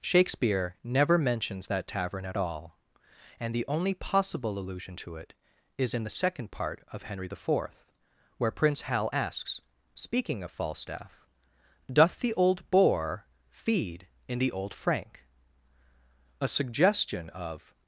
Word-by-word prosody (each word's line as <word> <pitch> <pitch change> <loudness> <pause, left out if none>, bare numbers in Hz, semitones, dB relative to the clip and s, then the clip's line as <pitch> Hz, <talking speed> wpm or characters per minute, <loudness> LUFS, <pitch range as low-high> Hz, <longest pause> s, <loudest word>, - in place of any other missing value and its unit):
Shakespeare 105 - +3
never 145 +8 +4
mentions 115 - -1
that 95 -2 -2
tavern 95 0 -4
at 95 - -7
all, 85 -4 -4 0.6
and 115 -1 -4
the 120 0 -1
only 170 +7 0
possible 185 - 0
allusion 95 -1 -8
to 85 -2 -9
it 80 - -13 0.4
is 130 -3 +2
in 120 -2 -1
the 110 - -5
Second 170 - +3
Part - - -5
of - - -9
Henry 95 -3 -7
the - - -9
Fourth, - - -2 0.5
where 115 -2 +1
Prince 150 +2 +2
Hal 120 -4 -1
asks, - - -1 0.4
speaking 235 - 0
of 90 - -9
Falstaff,' 80 - -6 0.7
doth 160 +6 +7
the 240 -3 +1
old 180 -1 +3
boar 190 +1 +4 0.2
feed 95 - -2 0.2
in 125 0 -2
the 130 0 +2
old 95 +1 -5
frank - - -3 1.1
A - - +1
suggestion 140 - +3
of 85 -4 -9
115 Hz, 140 wpm, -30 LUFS, -, 1.1 s, doth